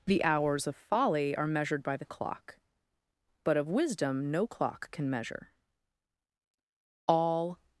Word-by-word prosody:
The 195 -2 +4
hours 150 -3 +3
of 145 -1 -4
folly 145 0 +2
are 150 - 0
measured 150 -1 0
by 140 - -1
the - - -11
clock, - - -8 0.9
but 155 - +4
of 145 0 +1
wisdom 150 - 0
no 180 +8 +1
clock - - -4
can 145 -4 -4
measure. 120 -4 -5 1.6
All 165 +1 +3
150 Hz, 130 wpm, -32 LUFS, 145-165 Hz, 1.6 s, The